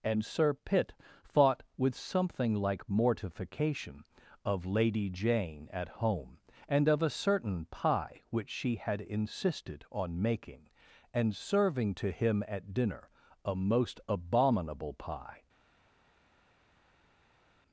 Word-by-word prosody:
And 110 -1 +1
Sir 150 +2 +3
Pitt 180 +7 0 0.3
thought, 135 -3 +5
with 130 -1 +2
something 170 - 0
like 100 -1 -1
mortification, 105 - 0 0.4
of 95 -3 -1
Lady 110 +1 +2
Jane 90 -6 -1
at 90 -2 -4
home, 80 - -2 0.3
and 145 +1 +4
of 155 +1 +5
a 160 - +3
certain 110 - 0
pie - - -1
which 115 -3 -2
she 120 -3 -1
had 105 -2 -2
insisted 105 - -3
on 90 -4 -3
making, 115 +2 -2 0.4
and 115 -4 +2
serving 150 - +2
to 100 +3 -2
him 105 +2 +2
at 100 -2 -7
dinner 110 -4 -1 0.3
a 100 - -1
most 110 +6 +1
abominable 85 - +2
pie. - - -10
110 Hz, 115 wpm, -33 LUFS, 95-125 Hz, 0.4 s, thought